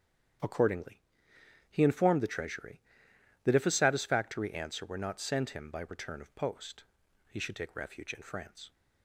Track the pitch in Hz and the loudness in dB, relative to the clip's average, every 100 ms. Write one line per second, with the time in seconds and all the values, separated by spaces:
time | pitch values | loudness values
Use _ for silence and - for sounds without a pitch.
0 | _ _ _ _ - - 117 90 - - | _ _ _ _ -6 4 4 2 -8 -18
1 | _ _ _ - - - _ - 151 - | _ _ _ -20 -20 -20 _ 4 4 6
2 | 180 165 110 - 82 - - - _ _ | 4 4 0 -4 -6 -8 -12 -18 _ _
3 | _ _ _ _ - 131 - - 139 139 | _ _ _ _ 4 4 4 4 4 4
4 | - 120 110 - 104 82 78 - 92 92 | 2 0 0 -4 -4 -4 -6 -8 -8 -6
5 | 98 - - 135 131 - 76 80 85 87 | -4 -6 -2 -2 -2 -6 -8 -8 -8 -10
6 | - 76 73 - 135 - - - _ _ | -8 -10 -12 -4 -4 -4 -14 -16 _ _
7 | _ _ _ 110 - 95 85 - 73 - | _ _ _ -8 -8 -6 -8 -6 -10 -10
8 | - - - 98 - - - _ _ _ | -12 -12 -8 -10 -10 -16 -20 _ _ _